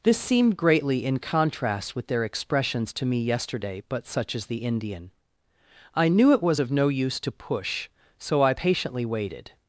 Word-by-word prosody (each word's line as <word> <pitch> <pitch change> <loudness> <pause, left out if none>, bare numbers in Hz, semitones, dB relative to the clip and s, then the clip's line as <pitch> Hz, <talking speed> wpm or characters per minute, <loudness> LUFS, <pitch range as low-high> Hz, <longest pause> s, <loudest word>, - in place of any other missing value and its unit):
"This 225 +2 +5
seemed 245 -5 +3
greatly 150 -7 +3
in 130 0 0
contrast 125 - -1
with 125 - -7
their 120 -3 0
expressions 120 0 -2
to - - -4
me 125 -1 0
yesterday, 115 -4 -4
but - - -6
such - - -4
is 110 -5 -6
the 115 -1 -6
Indian. 105 -7 -5 0.8
I 165 +1 +3
knew 230 - +7
it 265 - +3
was 165 -4 +2
of 135 -3 -1
no 140 0 +3
use 130 -2 -1
to - - -5
push, - - -5 0.3
so 140 +9 0
I 130 - +5
patiently 130 -6 -1
waited. 110 -3 -6
130 Hz, 180 wpm, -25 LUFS, 115-155 Hz, 0.8 s, knew